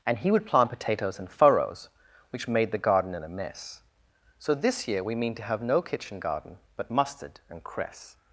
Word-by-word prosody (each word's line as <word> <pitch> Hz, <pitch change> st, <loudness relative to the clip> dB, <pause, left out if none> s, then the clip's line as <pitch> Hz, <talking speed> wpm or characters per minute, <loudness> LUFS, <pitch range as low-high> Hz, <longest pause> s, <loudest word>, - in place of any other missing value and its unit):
And 120 Hz, -, +1 dB
he 190 Hz, -, +1 dB
would 215 Hz, -1 st, +4 dB
plant 125 Hz, -, +5 dB
potatoes 110 Hz, -5 st, -3 dB
in 95 Hz, -, -10 dB
furrows, -, -, +5 dB, 0.4 s
which -, -, -7 dB
made 115 Hz, -2 st, +2 dB
the 105 Hz, -, -4 dB
garden 95 Hz, -1 st, +3 dB
in 85 Hz, -, -8 dB
a 80 Hz, -, -11 dB
mess, 95 Hz, +3 st, -10 dB, 0.6 s
So 150 Hz, -, +1 dB
this 245 Hz, -, 0 dB
year 95 Hz, -2 st, -1 dB
we 110 Hz, +3 st, -4 dB
mean 115 Hz, -1 st, -2 dB
to 115 Hz, -, -12 dB
have 110 Hz, -1 st, -3 dB
no 120 Hz, +8 st, +2 dB
kitchen -, -, -8 dB
garden -, -, -5 dB, 0.2 s
but -, -, -7 dB
mustard 140 Hz, -, -2 dB
and -, -, -16 dB
cress. -, -, -9 dB
115 Hz, 200 wpm, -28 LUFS, 95-140 Hz, 0.6 s, plant